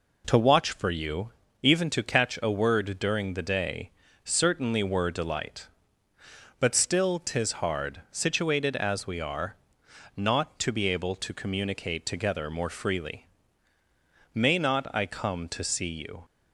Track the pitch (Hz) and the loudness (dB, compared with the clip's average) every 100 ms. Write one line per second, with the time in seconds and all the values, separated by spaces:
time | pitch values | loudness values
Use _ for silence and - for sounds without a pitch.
0 | _ _ - 123 120 151 - - 95 85 | _ _ 4 6 8 6 4 -4 -2 -2
1 | 78 78 110 _ _ _ 131 165 165 - | -4 -4 -6 _ _ _ 4 4 2 -2
2 | - 131 123 - 110 101 113 110 98 95 | 2 2 2 0 0 2 4 2 0 -2
3 | 101 107 98 90 90 95 82 - - _ | 0 0 -2 -4 0 0 0 -4 -12 _
4 | _ _ - - 165 170 120 113 98 95 | _ _ -4 2 2 2 0 0 2 2
5 | 87 85 80 76 - - - _ _ _ | 0 -2 -4 -4 -6 -14 -18 _ _ _
6 | _ _ - - - _ 123 - - 180 | _ _ -20 -20 -20 _ 2 2 2 2
7 | 185 175 - 123 110 - 87 73 71 71 | 2 0 -2 -2 -2 -2 -2 -2 -4 -8
8 | - - 165 - 165 143 139 135 101 98 | -14 -4 -2 0 0 0 0 -2 -2 -2
9 | - 87 78 73 92 - _ _ _ - | -4 -6 -4 -4 -6 -8 _ _ _ -20
10 | - - 101 127 156 _ - 110 98 90 | -16 -2 2 2 0 _ -4 0 0 0
11 | 90 92 - - 101 95 101 98 92 82 | -2 -4 -8 -8 -4 -2 -2 -4 -6 -6
12 | - 90 104 85 76 80 85 - 104 92 | -6 -2 -2 -2 -4 -4 -4 -2 -2 -2
13 | 76 - _ _ _ _ _ _ _ _ | -4 -12 _ _ _ _ _ _ _ _
14 | _ _ _ 110 123 180 143 135 135 110 | _ _ _ 0 2 4 2 0 0 -2
15 | 101 - 107 87 82 - 90 - 87 80 | -2 -2 -4 -2 -6 -6 -4 -4 -4 -6
16 | - 92 87 _ _ | -10 -14 -18 _ _